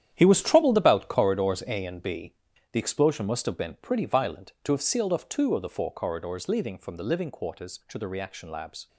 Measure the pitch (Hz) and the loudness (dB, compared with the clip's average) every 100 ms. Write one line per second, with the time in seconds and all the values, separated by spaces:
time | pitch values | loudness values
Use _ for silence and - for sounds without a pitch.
0 | _ - 180 196 - 320 311 214 160 101 | _ 4 6 6 6 6 6 6 6 4
1 | - - 101 98 98 92 - 104 92 90 | 2 2 2 4 0 -2 -4 -6 -6 -6
2 | 92 82 87 _ _ _ _ 117 - - | -6 -6 -10 _ _ _ _ -4 -4 2
3 | 151 147 101 123 - 87 85 - - 247 | 2 2 -4 -2 -4 -4 -8 -8 -4 -4
4 | 127 131 123 - 98 _ - 143 - 240 | 0 0 0 -8 -18 _ -2 -2 0 -2
5 | 202 175 - - 285 127 90 - 82 - | -2 -4 -4 -2 0 0 -2 -4 -6 -4
6 | 95 82 87 90 - 226 127 92 - 85 | -4 -4 -6 -8 -4 -2 -4 -8 -12 -8
7 | 101 175 165 - 87 - 92 - _ 107 | -4 -4 -4 -8 -10 -8 -14 -14 _ -10
8 | 101 95 95 - 82 78 80 - - | -6 -6 -8 -12 -12 -10 -12 -16 -20